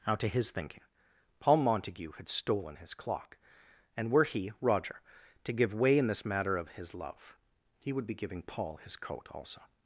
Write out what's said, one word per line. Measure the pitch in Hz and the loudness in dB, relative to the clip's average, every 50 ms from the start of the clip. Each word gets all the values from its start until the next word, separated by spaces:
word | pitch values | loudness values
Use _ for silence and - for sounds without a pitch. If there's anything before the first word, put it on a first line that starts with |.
| _ | _
Now, | 110 107 | 0 0
to | - - | 2 0
his | 104 - 123 113 - | 0 2 0 0 0
thinking, | - 95 80 - - - - _ _ _ _ _ _ _ _ _ _ _ | -2 -6 -8 -8 -12 -16 -20 _ _ _ _ _ _ _ _ _ _ _
Paul | - 143 151 | 4 6 6
Montague | 156 139 120 113 101 - - 87 98 87 78 - | 6 6 4 2 2 0 -6 -8 -8 -10 -10 -10
had | - 90 - | -10 -6 -4
stolen | - - - - 110 101 90 78 73 | -4 -2 0 0 0 0 0 -6 -12
his | - 80 - - | -12 -12 -12 -12
clock, | - - 120 95 - - _ - _ _ - - - - - - _ _ _ _ | -10 -4 -4 -4 -4 -6 _ -20 _ _ -20 -20 -20 -20 -20 -20 _ _ _ _
and | - 110 113 | -4 -2 4
were | 123 151 156 | 6 6 6
he, | - - 110 92 101 110 _ | 6 2 -4 -4 -4 -8 _
Roger, | 127 123 107 95 - - - - _ - - - - - _ _ _ | 2 4 4 4 2 -4 -12 -12 _ -20 -20 -20 -20 -20 _ _ _
to | - 120 | -6 2
give | 113 123 98 104 | 2 2 2 4
way | 107 127 131 139 | 2 4 6 6
in | 147 131 | 6 6
this | 110 101 - - | 4 2 0 0
matter | 107 98 98 95 98 95 | 0 0 0 2 2 0
of | 87 85 - | 0 -2 -6
his | - - 90 85 - | -10 -12 -12 -10 -8
love, | 90 82 69 - _ - - - _ _ _ _ _ _ _ _ | -8 -8 -10 -10 _ -18 -20 -20 _ _ _ _ _ _ _ _
he | _ - 139 | _ -6 -4
would | 135 135 117 | -4 -4 -4
be | 101 107 | -4 -6
giving | - 107 87 90 87 | -6 -6 -6 -6 -8
Paul | - - - - 98 80 78 - - | -8 -8 -6 -4 -4 -4 -6 -10 -8
his | - - | -10 -10
coat | - - - - - - - | -8 -6 -8 -8 -8 -8 -12
also. | - - - - - - - _ _ _ _ | -12 -10 -10 -10 -12 -12 -14 _ _ _ _